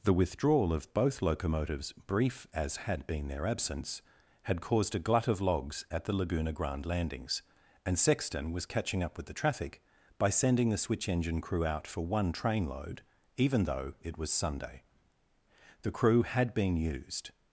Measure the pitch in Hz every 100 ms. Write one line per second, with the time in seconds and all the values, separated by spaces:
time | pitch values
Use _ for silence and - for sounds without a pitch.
0 | 98 90 90 - 143 151 92 80 - 104
1 | 139 - 87 78 87 78 78 71 73 -
2 | - 98 131 - - 80 73 - - 82
3 | 69 78 71 69 90 104 - 71 - -
4 | _ _ _ _ - 85 - 113 101 98
5 | 82 117 117 95 95 80 67 - - 82
6 | - 98 90 85 78 78 73 69 80 87
7 | 82 65 - - _ _ _ _ - 90
8 | - 147 - 76 80 87 - 113 - 95
9 | 85 - - - 151 135 73 - _ _
10 | _ _ 101 - 131 123 117 101 - 107
11 | - 87 82 82 - 87 80 78 - -
12 | 85 107 92 78 117 110 78 67 76 -
13 | _ _ _ - 131 127 80 67 67 -
14 | 85 78 78 - 85 71 62 64 _ _
15 | _ _ _ _ _ _ - - 107 -
16 | 117 120 113 123 123 - 95 82 80 65
17 | - - - _ _